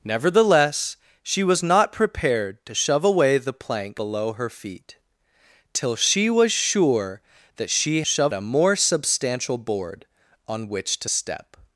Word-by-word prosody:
Nevertheless 150 - +2 0.3
she 195 - -1
was 185 -2 +2
not 185 +5 +3
prepared 115 - -2
to 115 - -15
shove 145 +7 +1
away 175 -9 +4
the 135 0 -6
plank 105 -5 -8
below 110 +1 -5
her 120 +1 -6
feet, 100 -5 -16 0.8
till 120 -2 -2
she 200 - +3
was 230 -1 +3
sure 115 - +1 0.3
that - - -7
she 155 +1 +1
shove 145 -1 +1
a 100 - -5
more 155 - +1
substantial 130 -8 0
board 110 -4 -8 0.4
on 110 -1 -8
which 100 -2 -3
to - - -7
step. - - -4
135 Hz, 145 wpm, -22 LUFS, 110-180 Hz, 0.8 s, away